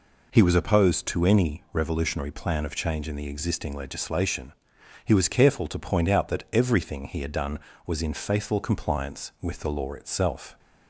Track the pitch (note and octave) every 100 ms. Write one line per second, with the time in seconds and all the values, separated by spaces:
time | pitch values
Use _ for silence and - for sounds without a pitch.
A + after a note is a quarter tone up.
0 | _ _ _ - F2+ E2+ - G#2+ F#2+ E2
1 | - E2+ F2 G#2 E2 D2+ _ E2+ D#2 D#2+
2 | E2 - C#2+ - - D#2 D2+ - E2 D#2
3 | D2+ D2 D2 C#2+ E2+ - D#2 C#2+ C2+ -
4 | - E2 F#2+ - C2 _ _ _ - -
5 | - G#2 F#2 - C3+ - E2 - - F#2
6 | E2+ G2 - - - A2 B2+ G#2+ - C#2+
7 | C#2 E2 C#2+ D2 C#2+ D2+ - - - D#2+
8 | D#2+ D2+ - G#2 - G#2 - F#2+ - C#2+
9 | C#2 - - _ F2 - D#2 D2 C2+ C#2
10 | - - F2+ - - - _ _